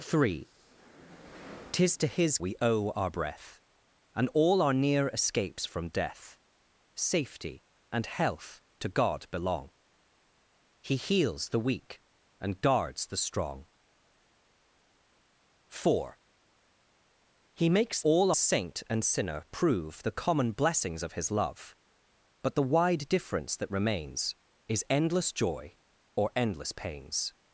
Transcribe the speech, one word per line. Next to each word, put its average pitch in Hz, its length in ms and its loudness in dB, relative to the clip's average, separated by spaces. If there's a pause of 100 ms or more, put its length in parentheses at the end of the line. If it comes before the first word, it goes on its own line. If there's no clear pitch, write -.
Three 113 460 2 (1200)
'Tis 180 260 4
to 156 100 2
his 160 300 2
we 92 240 -4
owe 110 300 2
our 95 200 0
breath, 78 520 -6 (540)
And 120 200 0
all 170 280 4
our 143 120 4
near 139 340 2
escapes - 580 -2
from 85 240 -6
death; - 480 -6 (560)
Safety - 720 -4 (280)
and 117 140 -2
health - 560 -2 (160)
to - 100 -4
God 95 420 0
belong; 87 400 -2 (1080)
He - 160 0
heals 135 520 0
the 117 120 0
weak, 113 400 -4 (400)
and 98 200 -4
guards 110 460 2
the - 100 -8
strong. 71 500 -4 (2000)
Four 87 520 -2 (1300)
He 165 160 2
makes 202 360 2
all 175 300 6
saint - 560 0
and 113 120 2
sinner 82 480 -2
prove 92 520 0
The - 140 -4
common 139 360 2
blessings 101 500 0
of 85 120 -6
his 85 180 -4
love; 95 420 -2 (680)
But 135 120 0
the 135 160 2
wide 165 380 2
difference 90 480 -2
that 101 160 -4
remains, 98 640 -2 (320)
Is 110 220 -2
endless 160 420 2
joy, 78 460 -2 (380)
or 104 200 2
endless 104 380 -2
pains. - 600 -8 (200)